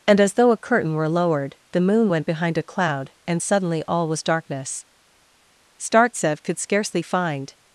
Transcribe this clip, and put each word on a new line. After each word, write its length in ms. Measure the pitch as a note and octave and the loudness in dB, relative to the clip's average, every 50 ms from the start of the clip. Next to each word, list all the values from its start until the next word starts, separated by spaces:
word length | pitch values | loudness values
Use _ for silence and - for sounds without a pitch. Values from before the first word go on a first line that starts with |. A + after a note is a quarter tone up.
| _ | _
And 120 | - G#3 G3+ | 4 6 6
as 140 | G3+ G3 - | 4 4 4
though 180 | - A#3+ B3 | 4 4 4
a 60 | A3+ | 4
curtain 380 | - - - B3 A3 - D#3+ D#3 | 2 0 0 0 0 0 0 -2
were 140 | D#3 D#3 D#3 | 0 0 0
lowered, 480 | E3 F3 F3 E3+ D#3 C#3+ C#3 C#3 - _ _ _ | 0 0 2 2 0 0 -2 -6 -10 _ _ _
the 100 | - F3+ | -2 0
moon 300 | F3+ F#3+ G#3 A3+ A3+ G3+ | 2 4 4 4 2 2
went 180 | E3+ D#3+ D3 | 2 0 0
behind 320 | - E3 D#3 F3 E3+ E3 | -2 -4 -2 -2 -2 -2
a 60 | E3 D3+ | -2 -4
cloud, 480 | - - - F#3 D#3+ C#3+ C3+ C3+ - _ _ _ | -4 -4 -2 -2 -2 -2 -4 -6 -10 _ _ _
and 160 | - E3+ E3+ | -4 -4 -4
suddenly 440 | - - G#3 G3+ F#3 E3+ E3 D#3+ - | 0 0 0 0 0 0 -2 -4 -2
all 200 | - F3+ E3+ E3+ | -2 -2 -2 0
was 160 | D#3 D#3+ D#3 - | -2 -4 -4 0
darkness. 640 | - E3 E3 - - D3 C3+ C3+ - - - - _ _ _ _ _ _ _ _ _ _ _ _ _ _ _ _ _ _ | -2 -2 -2 -2 -8 -10 -10 -8 -10 -12 -12 -14 _ _ _ _ _ _ _ _ _ _ _ _ _ _ _ _ _ _
Startsev 680 | _ - - - A3 A#3+ A#3+ - - - D#3+ D3+ - - | _ -6 2 4 4 4 4 0 -2 -2 -2 -2 -2 -6
could 160 | - E3+ - | -8 -6 -6
scarcely 420 | - - G3+ G3+ G#3+ - - F3 | -4 -2 -2 -2 -2 -2 -4 -6
find 540 | E3 - - F3+ F3+ E3 D3 C#3 C3+ - - _ _ _ | -4 -2 -4 -2 -2 -2 -4 -6 -8 -12 -16 _ _ _